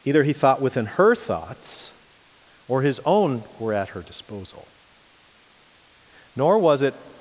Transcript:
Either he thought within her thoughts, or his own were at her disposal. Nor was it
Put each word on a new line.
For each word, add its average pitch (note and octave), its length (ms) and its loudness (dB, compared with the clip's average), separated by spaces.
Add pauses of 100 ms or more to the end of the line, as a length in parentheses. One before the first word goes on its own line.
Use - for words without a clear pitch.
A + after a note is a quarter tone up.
Either C#3+ 200 4
he D3 100 0
thought C3+ 280 2
within B2+ 240 -2
her G3+ 300 2
thoughts, - 760 -10 (720)
or C3 140 0
his C#3 240 -2
own D3+ 400 0 (140)
were A2 140 -4
at G2 160 -2
her F2+ 140 -12
disposal. - 720 -18 (1600)
Nor D#3 220 4
was D3+ 240 4
it A2 200 -2 (180)